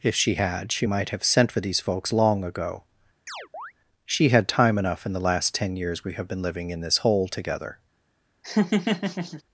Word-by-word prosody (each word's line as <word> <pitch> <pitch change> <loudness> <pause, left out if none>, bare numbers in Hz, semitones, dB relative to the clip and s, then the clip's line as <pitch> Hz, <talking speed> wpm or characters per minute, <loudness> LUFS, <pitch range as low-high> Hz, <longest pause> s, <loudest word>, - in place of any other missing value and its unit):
If - - 0
she - - +3
had 95 +1 -2
she 120 - +1
might 100 -2 -2
have - - -7
sent 125 -2 +5
for - - -2
these 95 -2 0
folks 95 0 -3
long 110 -3 +3
ago. 90 - -7 1.2
She 150 -4 +3
had 115 -6 +5
time 115 -4 +4
enough 95 -3 -3
in 95 - -4
the 95 - -4
last 90 -1 +1
ten 95 -3 -2
years 85 -2 -5
we - - -7
have - - -8
been 95 0 -7
living 85 -1 -5
in 85 -1 -7
this 80 - +4
hole 100 -5 +2
together." - - -7
95 Hz, 185 wpm, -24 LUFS, 90-105 Hz, 1.2 s, sent